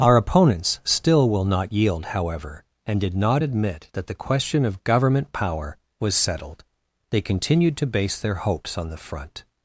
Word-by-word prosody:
Our 120 Hz, 0 st, +8 dB
opponents 115 Hz, -, +3 dB
still 155 Hz, -7 st, +4 dB
will 100 Hz, -3 st, 0 dB
not 95 Hz, +2 st, -1 dB
yield, 105 Hz, -6 st, 0 dB
however, 85 Hz, -5 st, -6 dB, 0.2 s
and 105 Hz, -2 st, -1 dB
did 95 Hz, -2 st, -3 dB
not 115 Hz, +10 st, +2 dB
admit 105 Hz, -, -3 dB
that -, -, -7 dB
the -, -, -8 dB
question 135 Hz, +2 st, -1 dB
of 95 Hz, -5 st, -4 dB
government 130 Hz, +4 st, +2 dB
power 80 Hz, -7 st, -5 dB, 0.2 s
was 105 Hz, -3 st, -1 dB
settled. -, -, 0 dB, 0.4 s
They 105 Hz, -, 0 dB
continued 150 Hz, -, +1 dB
to 150 Hz, -, -1 dB
base 100 Hz, -6 st, -2 dB
their 105 Hz, -3 st, -2 dB
hopes 85 Hz, -3 st, -4 dB
on 85 Hz, -2 st, -6 dB
the 80 Hz, -, -12 dB
front. -, -, -13 dB
105 Hz, 175 wpm, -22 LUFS, 95-130 Hz, 0.4 s, Our